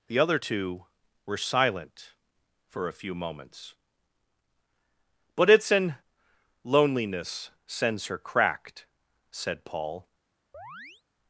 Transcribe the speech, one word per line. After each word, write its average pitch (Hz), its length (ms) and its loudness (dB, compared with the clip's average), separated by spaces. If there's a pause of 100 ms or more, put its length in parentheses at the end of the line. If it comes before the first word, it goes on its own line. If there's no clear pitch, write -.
The 117 120 0
other 160 180 4
two 95 520 -4 (380)
were 101 120 -4
silent 107 760 -2 (520)
for 90 200 -6
a 80 60 -6
few 92 220 -8
moments. 80 600 -10 (1600)
"But 175 140 4
it's 208 220 8
an 185 240 2 (680)
loneliness 123 880 0 (160)
sends 113 400 -2
her 92 100 -6
cracked," - 720 -2 (440)
said - 320 -8
Paul. 82 460 -10 (1200)